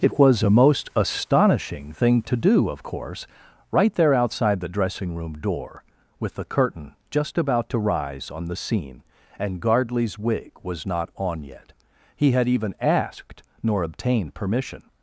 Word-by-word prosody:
It - - +2
was 130 -6 +7
a 100 - +4
most 125 +7 +6
astonishing 75 +1 +2
thing 120 +7 +3
to 115 +3 -1
do, 185 - +4
of - - -8
course, - - -8 0.4
right 215 - +4
there 155 -5 +4
outside 115 -5 +1
the 90 - -5
dressing 95 -1 -3
room 80 -1 -7
door, 75 - -6 0.4
with - - -5
the - - -5
curtain 75 -3 -2
just 150 +2 -2
about 135 -8 +1
to - - -1
rise 70 - -2
on 80 +2 -7
the 90 - -5
scene 75 - -4 0.4
and 95 -3 -4
Gardley's 115 -1 +1
wig 110 +1 -2
was 90 -3 -6
not 85 -3 -3
on 85 -5 -4
yet. 70 - -17 0.4
He 145 -3 +3
had 125 -1 +2
even 110 -7 0
asked - - -1 0.2
nor 105 -5 +1
obtained 90 - -2
permission. 115 +6 -3
105 Hz, 165 wpm, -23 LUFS, 85-125 Hz, 0.4 s, was